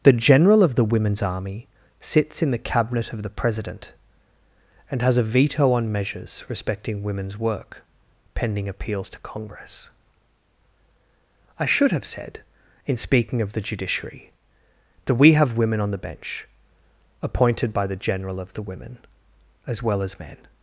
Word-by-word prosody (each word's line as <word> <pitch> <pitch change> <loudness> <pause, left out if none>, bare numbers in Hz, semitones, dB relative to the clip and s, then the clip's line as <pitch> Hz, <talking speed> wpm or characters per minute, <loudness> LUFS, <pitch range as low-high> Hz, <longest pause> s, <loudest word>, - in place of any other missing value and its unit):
The 140 - +10
general 145 - +7
of 160 -8 +3
the 120 - +3
women's 110 -2 +1
army 95 +3 -5 0.3
sits 155 +2 +1
in 160 - +2
the 120 -3 -3
cabinet 120 0 -1
of 110 - -7
the 105 - -6
President 110 +1 -4 1.0
and 130 - -3
has 130 0 +4
a 125 - +4
veto 130 +4 +3
on 115 -3 0
measures 105 -1 -4
respecting 105 0 -3
women's 100 -1 -6
work, 115 -2 -5 0.5
pending 105 -4 -3
appeals 100 0 -6
to - - -14
Congress. 105 -1 -11 1.7
I - - -1
should - - +5
have - - -2
said, - - -4 0.5
in 135 - 0
speaking 120 -2 +2
of 105 0 -7
the 110 - -3
judiciary, - - -5 0.7
that 130 - +2
we 145 +6 +10
have 150 -7 +3
women 110 -2 +1
on 105 0 -1
the 100 -2 -6
bench, - - -9 0.7
appointed 120 -2 +1
by 100 -1 0
the 95 -1 -5
general 95 0 -4
of 95 0 -10
the 105 - -8
women, 115 +5 -12 0.7
as 120 -1 -4
well 105 -4 0
as 95 0 -4
men. - - -15
110 Hz, 155 wpm, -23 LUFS, 100-125 Hz, 1.7 s, The